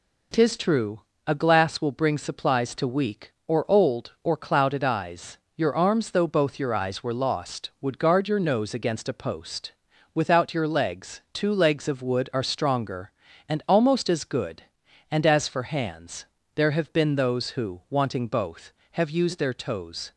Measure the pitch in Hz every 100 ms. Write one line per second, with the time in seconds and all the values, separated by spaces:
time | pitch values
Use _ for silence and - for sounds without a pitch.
0 | _ _ _ - 226 - - 143 107 110
1 | _ _ - 151 165 160 160 - 151 123
2 | 156 147 - 147 151 123 120 - 131 131
3 | 123 107 - _ - 160 - 202 165 120
4 | - _ 170 156 - 151 135 139 135 110
5 | 90 87 - - _ - 156 151 185 220
6 | 208 185 170 151 143 - 131 107 95 101
7 | 123 117 131 92 87 - - _ 139 120
8 | 160 185 196 208 165 120 104 123 120 113
9 | - - 127 82 - - - _ _ _
10 | _ 165 160 170 160 165 156 156 107 90
11 | - - _ - 202 208 160 147 - 131
12 | 127 123 127 131 127 - 147 123 107 92
13 | 95 _ _ - - 156 - 196 254 269
14 | - 170 - 135 87 82 _ _ _ _
15 | _ 156 156 151 - 131 120 151 110 82
16 | 85 - - _ _ - 151 151 147 165
17 | 151 139 127 123 - - 107 90 _ 139
18 | 135 135 117 123 92 - - _ _ -
19 | 165 165 175 - 139 120 - 104 85 85
20 | -